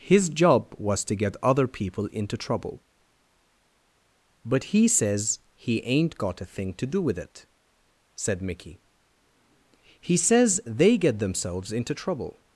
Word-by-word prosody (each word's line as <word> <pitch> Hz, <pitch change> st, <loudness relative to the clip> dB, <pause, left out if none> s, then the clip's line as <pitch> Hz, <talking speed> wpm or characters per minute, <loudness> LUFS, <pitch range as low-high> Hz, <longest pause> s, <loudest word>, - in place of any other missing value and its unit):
"His 190 Hz, -1 st, +5 dB
job 160 Hz, -8 st, +4 dB
was 100 Hz, -1 st, -2 dB
to 105 Hz, -, -2 dB
get 100 Hz, -2 st, -3 dB
other 135 Hz, +1 st, +4 dB
people 105 Hz, -4 st, -6 dB
into 105 Hz, 0 st, -6 dB
trouble" -, -, -6 dB, 1.6 s
"But 130 Hz, +3 st, -1 dB
he 215 Hz, +3 st, +4 dB
says 105 Hz, -, +2 dB, 0.2 s
he 115 Hz, -2 st, -3 dB
ain't 150 Hz, +7 st, 0 dB
got 95 Hz, -3 st, -5 dB
a -, -, -8 dB
thing 95 Hz, 0 st, -8 dB
to 125 Hz, -, -6 dB
do 195 Hz, +9 st, -2 dB
with 140 Hz, -, -2 dB
it," -, -, -15 dB, 0.7 s
said 95 Hz, -, -3 dB
Mickey. 90 Hz, -3 st, -10 dB, 1.2 s
"He 175 Hz, -, +1 dB
says 230 Hz, +4 st, +5 dB
they 120 Hz, -, +4 dB
get 160 Hz, -, +1 dB
themselves 95 Hz, -2 st, -4 dB
into 115 Hz, +2 st, -3 dB
trouble." -, -, -7 dB
115 Hz, 145 wpm, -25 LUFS, 100-170 Hz, 1.6 s, His